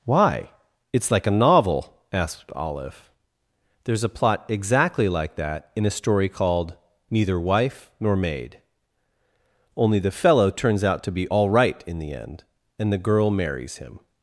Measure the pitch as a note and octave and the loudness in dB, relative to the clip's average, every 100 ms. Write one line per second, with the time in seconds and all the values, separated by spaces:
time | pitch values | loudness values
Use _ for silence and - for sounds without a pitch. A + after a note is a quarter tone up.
0 | A#2+ D3+ G3 B1+ - _ _ _ _ B2+ | 0 2 2 0 -10 _ _ _ _ -4
1 | - G#2 - G#2 B2+ F3 G2+ C#2+ - _ | 0 0 2 4 6 4 4 -4 -6 _
2 | _ G2 E2 - - - D#2 D2 C2+ - | _ -4 -4 -6 -14 -8 -8 -6 -10 -14
3 | _ _ _ _ _ _ _ _ - A2 | _ _ _ _ _ _ _ _ -4 -2
4 | A2+ - A#2 G#2 - G#2+ G2 B2+ E3+ - | -2 0 0 0 -4 -6 0 2 2 0
5 | G2+ E2+ D#2 - D2+ D2+ _ - G#2 - | 0 0 -4 -6 -6 -6 _ -2 -2 -2
6 | - G2+ F#2+ - F#2 F2 E2+ - _ _ | 0 0 0 -2 0 0 -4 -10 _ _
7 | _ A2 G2 F2+ F2 G2+ B2+ - - _ | _ -2 0 -2 0 0 0 -6 -20 _
8 | A2 F#2+ F2+ C#2+ A#1+ - _ _ _ _ | -2 0 -2 -4 -10 -18 _ _ _ _
9 | _ _ _ _ _ _ _ - A2+ G#2 | _ _ _ _ _ _ _ -2 2 4
10 | F#2+ - F3+ C#3+ G2 - A#2+ G#2 G2 E2 | 2 2 4 6 4 2 0 2 0 0
11 | - F2+ F2+ G#2 G2+ A2+ B2 - - E2+ | -4 -4 -2 0 4 4 2 -2 -10 -8
12 | D2+ C2+ A1 - _ _ _ - G#2+ G2 | -8 -10 -12 -16 _ _ _ -6 -2 -2
13 | G2+ G#2+ G#2+ G2+ E2 C2 C2 - B1+ - | 0 2 2 0 -2 -4 -10 -14 -16 -18
14 | _ _ | _ _